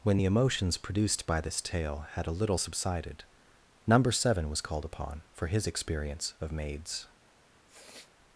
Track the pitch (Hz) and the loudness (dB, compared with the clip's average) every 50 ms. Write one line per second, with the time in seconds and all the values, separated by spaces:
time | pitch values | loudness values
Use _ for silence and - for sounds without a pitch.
0 | - 107 98 98 98 92 98 113 131 131 - - 101 90 - - - - 95 104 | 4 4 4 6 6 6 6 6 4 4 2 2 0 0 0 -2 -4 -2 2 2
1 | 107 98 - - - - 82 80 78 80 - - - - - 87 78 76 73 73 | 2 2 2 -2 0 0 0 0 0 -2 -6 -6 -6 -2 -2 -2 -2 -2 -4 -6
2 | 78 - - 90 82 82 82 92 110 104 95 82 - - 87 - - 95 90 85 | -8 -8 -6 -4 -4 -2 -2 -2 0 0 2 0 0 -4 -4 -4 -2 -2 -2 -2
3 | - - - - - - - _ _ - - _ _ _ _ _ _ 107 110 127 | -4 -6 -12 -14 -16 -20 -20 _ _ -20 -20 _ _ _ _ _ _ 6 6 6
4 | 123 127 110 - - 127 110 90 78 76 76 - - - 80 76 73 - - - | 6 4 2 2 2 2 2 2 0 -2 -4 -6 -4 -4 -4 -4 -4 -6 -8 -8
5 | 73 71 76 78 - - - - - 80 101 110 - - - - - - 82 76 | -8 -8 -8 -12 -14 -16 -8 -6 -4 0 0 0 0 -2 -4 -4 -4 -4 -4 -2
6 | 73 73 71 - - - - _ 80 78 78 76 76 73 73 73 78 - - - | -2 -4 -6 -6 -8 -8 -6 _ -8 -6 -4 -4 -4 -6 -6 -8 -10 -10 -10 -10
7 | - - - _ _ _ _ _ _ _ _ _ _ _ - - - - - - | -12 -14 -20 _ _ _ _ _ _ _ _ _ _ _ -20 -20 -20 -20 -20 -20
8 | - - _ _ - _ _ | -20 -20 _ _ -20 _ _